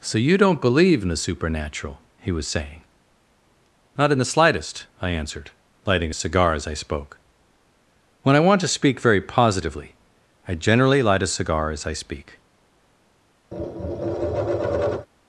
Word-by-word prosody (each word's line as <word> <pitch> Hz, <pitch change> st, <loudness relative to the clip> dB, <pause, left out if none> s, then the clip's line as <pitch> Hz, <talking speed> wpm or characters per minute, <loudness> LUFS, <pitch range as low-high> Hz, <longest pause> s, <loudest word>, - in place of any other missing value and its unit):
"So -, -, -3 dB
you 150 Hz, -, +4 dB
don't 195 Hz, -4 st, +4 dB
believe 155 Hz, -, +4 dB
in 90 Hz, -, -2 dB
the 85 Hz, -, -4 dB
supernatural?" 80 Hz, -2 st, -6 dB, 0.2 s
he -, -, -6 dB
was 80 Hz, -4 st, -5 dB
saying. 75 Hz, +3 st, -6 dB, 1.2 s
"Not 145 Hz, +1 st, +4 dB
in 145 Hz, -, +3 dB
the 125 Hz, -, 0 dB
slightest," 160 Hz, -1 st, +2 dB
I 90 Hz, -, -4 dB
answered, 80 Hz, -3 st, -7 dB, 0.3 s
lighting 85 Hz, -4 st, 0 dB
a 80 Hz, -, -5 dB
cigar 90 Hz, -3 st, +2 dB
as 75 Hz, +1 st, -6 dB
I -, -, -8 dB
spoke. 75 Hz, -1 st, -8 dB, 1.0 s
When 135 Hz, +1 st, +5 dB
I 155 Hz, -, +5 dB
want 200 Hz, +1 st, +5 dB
to 155 Hz, -, -1 dB
speak 135 Hz, 0 st, +1 dB
very 105 Hz, -6 st, +4 dB
positively, 95 Hz, -, -1 dB, 0.5 s
I 90 Hz, -, -5 dB
generally 130 Hz, -, +4 dB
light 95 Hz, -3 st, +2 dB
a -, -, 0 dB
cigar 80 Hz, -3 st, -2 dB
as 75 Hz, -1 st, -9 dB
I -, -, -5 dB
speak. -, -, -12 dB
95 Hz, 145 wpm, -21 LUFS, -, 1.2 s, When